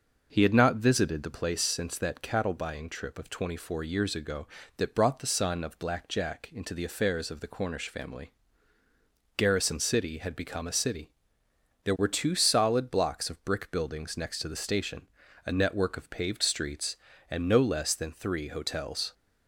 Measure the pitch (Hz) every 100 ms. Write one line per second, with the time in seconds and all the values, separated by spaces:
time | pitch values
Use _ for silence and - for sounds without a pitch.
0 | _ _ _ - 101 113 123 110 120 123
1 | 87 80 73 - 85 85 - - 85 -
2 | 90 - - 113 107 82 80 76 78 -
3 | 67 - - - 87 85 - 82 80 95
4 | 101 82 76 73 - - - - 85 -
5 | 113 143 135 - 92 87 80 - 85 85
6 | - 107 85 - - - 85 87 85 -
7 | 104 82 80 76 - - 92 78 - -
8 | 67 64 - _ _ _ _ _ _ _
9 | _ _ _ - 101 95 - 82 - 117
10 | 82 80 90 80 87 85 85 - 131 90
11 | - _ _ _ _ _ _ _ - 95
12 | 101 - 151 180 - 117 110 120 127 92
13 | 80 73 - 82 - 98 - 90 78 78
14 | 76 - 80 - 80 80 - 101 - -
15 | - _ - - - 90 95 101 92 -
16 | - - 90 113 - - 73 73 - -
17 | - - _ 82 87 113 127 78 73 -
18 | 80 - 101 87 73 - - 80 73 -
19 | - _ _ _